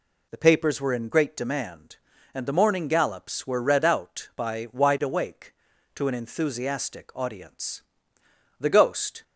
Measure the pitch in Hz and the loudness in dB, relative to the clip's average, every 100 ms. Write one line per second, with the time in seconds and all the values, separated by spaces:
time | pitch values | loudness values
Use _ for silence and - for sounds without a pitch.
0 | _ _ _ - 160 160 156 135 139 123 | _ _ _ 4 4 6 2 0 -2 -2
1 | 113 160 143 - 120 143 104 80 76 - | 2 2 2 -4 -4 -4 -6 -12 -20 -20
2 | _ _ _ 135 127 151 214 185 151 160 | _ _ _ -8 -2 2 2 2 0 0
3 | 135 92 - - - 127 123 143 156 127 | 0 -4 -10 -12 -4 -2 2 4 4 0
4 | 90 - - - 117 113 117 127 139 143 | -4 -16 -14 -6 -6 -6 -8 2 2 2
5 | 135 170 110 - - _ _ _ _ - | 0 -2 -4 -8 -20 _ _ _ _ -4
6 | 139 123 113 - 156 120 127 135 - 92 | -4 -2 -8 -4 -4 -2 -4 -4 -8 -10
7 | - - 127 101 85 _ - - _ _ | -14 -8 -6 -6 -16 _ -12 -12 _ _
8 | _ _ _ _ _ _ 139 202 120 - | _ _ _ _ _ _ 4 6 6 2
9 | - - _ | -10 -10 _